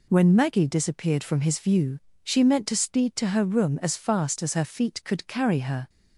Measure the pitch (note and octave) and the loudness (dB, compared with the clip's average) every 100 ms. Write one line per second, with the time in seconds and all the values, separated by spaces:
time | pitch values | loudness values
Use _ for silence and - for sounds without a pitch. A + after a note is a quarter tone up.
0 | _ F3+ F3+ G3 D4+ G#3+ D3 D#3+ D#3+ - | _ 4 6 6 4 2 0 0 -4 -4
1 | E3+ D3 - D3 D3+ D3+ G3 G3 C#3 C#3 | -2 -2 -2 -2 -2 -2 0 0 0 -6
2 | _ _ - C4 B3+ C#4 G#3+ A3 - B3+ | _ _ -4 2 4 2 -2 -4 -2 -2
3 | B3 - G3+ G#3+ G3 A3+ F3 C#3+ F3 - | -2 -2 -2 0 0 0 0 -2 -4 -4
4 | - G#3 D3 - D#3+ E3+ D3+ - A#3 - | -2 -2 -2 -4 -4 -4 -6 -4 -4 -4
5 | - F#3+ - A#3+ C4 D#3 B2+ C3 C3 _ | -6 -6 -6 -4 0 -2 -2 -6 -8 _
6 | _ | _